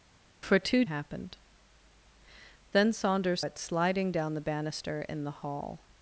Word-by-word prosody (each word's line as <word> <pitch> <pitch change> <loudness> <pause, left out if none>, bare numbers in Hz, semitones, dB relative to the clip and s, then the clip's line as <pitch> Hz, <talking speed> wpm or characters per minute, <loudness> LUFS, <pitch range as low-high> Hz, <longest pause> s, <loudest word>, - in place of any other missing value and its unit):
For 195 - +6
two 250 +7 +4
happened. 145 - -7 1.4
Then 200 +3 +7
Saunders 190 -4 +1
it 150 - -6
sliding 185 +2 +1
down 155 -3 -1
the 155 - -4
banister 150 0 -4
in 150 - -6
the 145 0 -8
hall. 145 -1 -7
165 Hz, 130 wpm, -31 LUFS, 150-195 Hz, 1.4 s, Then